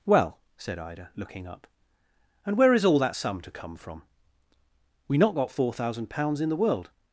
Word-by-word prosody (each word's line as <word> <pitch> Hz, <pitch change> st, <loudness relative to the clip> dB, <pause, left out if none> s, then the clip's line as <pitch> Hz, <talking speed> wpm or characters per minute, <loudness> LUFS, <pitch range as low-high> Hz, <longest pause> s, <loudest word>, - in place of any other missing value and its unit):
"Well," -, -, +3 dB, 0.2 s
said 85 Hz, -, -9 dB
Ida, 85 Hz, +2 st, -13 dB
looking 95 Hz, -2 st, -12 dB
up, 90 Hz, -, -17 dB, 0.8 s
"and 205 Hz, +1 st, -2 dB
where 260 Hz, -1 st, +8 dB
is 235 Hz, -4 st, +3 dB
all 160 Hz, -7 st, +6 dB
that 130 Hz, -1 st, -1 dB
sum 95 Hz, -3 st, -5 dB
to -, -, -17 dB
come 85 Hz, -2 st, -13 dB
from? 80 Hz, -1 st, -16 dB, 1.0 s
We 140 Hz, -, 0 dB
not 210 Hz, +2 st, +4 dB
got 130 Hz, -3 st, -2 dB
four 125 Hz, -4 st, -2 dB
thousand 115 Hz, -1 st, -6 dB
pounds 150 Hz, 0 st, -3 dB
in 160 Hz, -, -1 dB
the 160 Hz, -, -2 dB
world." 205 Hz, -, -1 dB
125 Hz, 195 wpm, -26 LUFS, -, 1.0 s, where